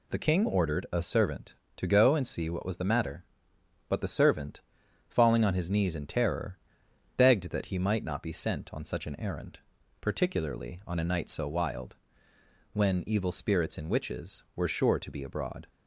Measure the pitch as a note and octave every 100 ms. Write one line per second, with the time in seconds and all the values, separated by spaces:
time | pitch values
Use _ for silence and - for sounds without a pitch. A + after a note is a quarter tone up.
0 | _ - - E3+ A3 F#2 D#2 D#2 - F2+
1 | - A2+ F#2 D2 - - _ - F2+ G2
2 | A#2+ D#3 B2+ - E2 E2 - F2 F#2 A#2
3 | C#2 D2+ _ _ _ _ _ _ _ G2
4 | G2 - D3 G2+ D2 - _ _ _ _
5 | _ - A#2 A#2 G#2+ F#2 E2+ G#2 G2 D#2
6 | D2 B2 A2 C#2+ - - _ _ _ _
7 | _ - B2+ A2 E2+ D2 - F#2 F#2+ A2
8 | - D2 D#2+ E2 A2 E2+ - D#2+ D#2 -
9 | - C#2+ G#2 D#2 - - _ _ _ _
10 | - - F3+ F2+ D#2+ A#1 B1 E2+ - F2
11 | E2 F2+ - - D2 E2 D#2+ B1 B1+ -
12 | _ _ _ _ _ _ _ G#2 G2+ F#2
13 | - G#2+ F2+ - - F#2+ D#2+ - D#2+ A#2
14 | - B1+ E2+ - _ - F2 - B2+ D#2+
15 | - C#2 C2+ D#2 B1+ C2+ - _